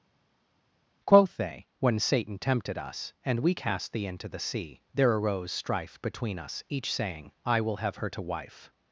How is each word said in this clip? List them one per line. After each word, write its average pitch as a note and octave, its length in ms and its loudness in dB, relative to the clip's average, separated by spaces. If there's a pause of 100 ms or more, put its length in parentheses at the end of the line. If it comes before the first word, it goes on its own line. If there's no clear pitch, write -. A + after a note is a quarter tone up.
(1040)
Quoth G3+ 320 8
they, F2 300 -4 (120)
"When A#2 200 4
Satan G#2+ 400 0
tempted B2 380 0
us - 360 -8 (120)
and A#2+ 160 0
we F3 140 2
cast - 380 -4
thee G#2 140 -2
into F#2 220 -8
the F2+ 120 -8
sea, E2 420 -6 (120)
there C3 220 6
arose G2+ 360 0
strife - 500 -4
between A2 380 -4
us, - 300 -10
each C#3 240 -4
saying, E2+ 400 -6 (140)
I A#2 160 4
will G#2+ 160 -2
have G2+ 200 -2
her G#2 120 -4
to - 120 -6
wife. - 500 -8 (200)